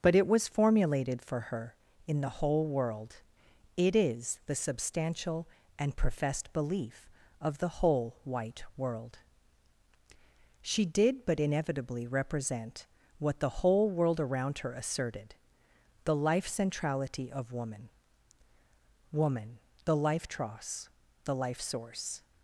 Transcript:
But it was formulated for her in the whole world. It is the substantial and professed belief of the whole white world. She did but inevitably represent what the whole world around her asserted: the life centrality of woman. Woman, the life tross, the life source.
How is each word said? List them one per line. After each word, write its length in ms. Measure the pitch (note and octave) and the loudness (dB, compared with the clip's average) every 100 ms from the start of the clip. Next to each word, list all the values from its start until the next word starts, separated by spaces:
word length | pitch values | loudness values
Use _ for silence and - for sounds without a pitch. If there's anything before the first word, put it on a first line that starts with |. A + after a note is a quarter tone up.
But 140 | F3 | 6
it 120 | F3+ F#3 | 6 6
was 200 | A3+ - | 2 2
formulated 720 | - A3 A3 E3+ C#3+ C3 B2 | 4 6 6 4 2 0 -4
for 180 | - B2 | -4 -6
her 340 | A2+ A#2 A#2 _ _ _ - | -4 -8 -8 _ _ _ -4
in 140 | D3 | -2
the 200 | C3+ - | -2 -2
whole 240 | D3 D3+ | 0 2
world. 520 | D#3 C3+ B2 G#2+ A2 - _ _ _ _ - - | 2 0 0 -4 -12 -18 _ _ _ _ -10 2
It 180 | F3+ | 4
is 440 | G#3+ E3+ A#2 A#2 - - | 4 2 0 -6 -8 -6
the 100 | C#3+ | -4
substantial 920 | - B2 - E3+ D#3+ E3 - D#3+ E3 - _ - | -4 -4 -4 -2 -2 -2 -4 -4 -6 -18 _ -4
and 180 | C#3+ - | -4 4
professed 560 | - - C#3 C3+ - | 2 4 -2 -2 -4
belief 560 | D#3+ D3 F#3+ A2+ - - - - _ | -2 0 -2 -4 -10 -20 -20 -20 _
of 180 | D#3 D3 | -4 -2
the 100 | F3 | -4
whole 500 | - F3 C3+ A#2 - | 2 4 4 0 -8
white 400 | C#3 B2 A2+ - - - | -6 -6 -6 -10 -14 -6
world. 440 | C3 A2+ A#2+ - _ _ _ _ _ _ _ _ _ - - _ - _ | -4 -4 -10 -18 _ _ _ _ _ _ _ _ _ -20 -20 _ -20 _
She 220 | - - | -4 0
did 400 | F#3 G3+ A3+ C4+ - | 2 4 4 2 -2
but 140 | D#3 | 0
inevitably 680 | D3 D3 D#3+ C#3+ B2 A#2+ A#2+ | 2 0 0 -6 -6 -6 -2
represent 800 | C3+ C3+ D3+ C3 A#2+ A2+ - - _ _ _ | -2 0 -2 -2 -4 -6 -14 -18 _ _ _
what 220 | D3 C#3 | -4 0
the 160 | C#3 - | -2 2
whole 340 | F#3 G3 G#3+ | 4 4 4
world 300 | F3 E3+ D#3+ | 2 2 2
around 400 | C#3 C3 C3 D3 | 0 0 -2 -4
her 120 | C3+ | -6
asserted: 640 | B2 - - B2 G#2 G#2+ - _ _ _ _ _ _ - | -8 -6 -2 -2 -4 -14 -20 _ _ _ _ _ _ 0
the 100 | D3 | 2
life 320 | D#3 F3 - | 4 2 0
centrality 840 | - F#3+ - D#3 C3+ C3+ - B2+ | 0 0 0 -2 0 -2 -6 -6
of 220 | C#3 A#2 | -6 -6
woman. 380 | A#2+ A2+ G#2+ A#2 _ _ _ _ _ _ _ _ _ _ _ _ | -6 -6 -8 -16 _ _ _ _ _ _ _ _ _ _ _ _
Woman, 460 | D3+ D#3 B2 G#2+ A#2+ _ _ | 0 2 0 -6 -16 _ _
the 120 | - D3+ | 0 2
life 300 | D3+ D#3+ - | 2 0 -4
tross, 640 | - A2+ A2 - - - _ _ _ - | -6 -6 -6 -10 -12 -12 _ _ _ -4
the 100 | C3 | -2
life 240 | B2+ B2 | -2 -4
source. 640 | - B2 A#2 - - - _ _ | -6 -6 -8 -10 -10 -12 _ _